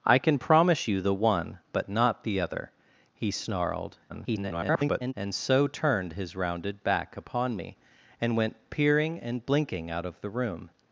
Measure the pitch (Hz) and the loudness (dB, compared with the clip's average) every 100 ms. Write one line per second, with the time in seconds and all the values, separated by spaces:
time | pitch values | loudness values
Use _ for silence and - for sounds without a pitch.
0 | - 131 - 143 - 156 180 160 - 95 | 4 4 4 0 6 6 6 2 2 2
1 | 92 98 110 92 87 92 _ 98 95 104 | 2 2 2 2 -2 -10 _ -4 -2 2
2 | 120 - 117 98 85 82 - _ _ _ | 2 0 -2 -2 -2 -4 -8 _ _ _
3 | _ _ 104 - - 95 87 85 90 - | _ _ -4 -4 -4 -2 -2 -2 -8 -12
4 | _ 87 98 107 98 85 98 - 143 - | _ -10 -4 -4 -4 -4 -2 0 0 -2
5 | 123 117 101 95 - 135 143 - 151 107 | -4 -6 -6 -6 2 2 2 0 0 0
6 | 92 85 90 92 87 87 95 98 98 92 | -2 -6 -6 -2 -2 -2 -6 -4 0 0
7 | 85 107 - 120 127 104 92 - _ _ | -2 -14 -6 -4 -2 -4 -8 -14 _ _
8 | - - 120 113 110 - _ - 147 147 | -20 -4 0 2 0 -4 _ 0 4 4
9 | 156 165 120 123 120 143 147 90 82 85 | 0 -4 -6 -6 2 2 2 -4 -4 -4
10 | 87 - 104 113 123 85 87 _ _ | -4 -6 -6 -4 -4 -4 -12 _ _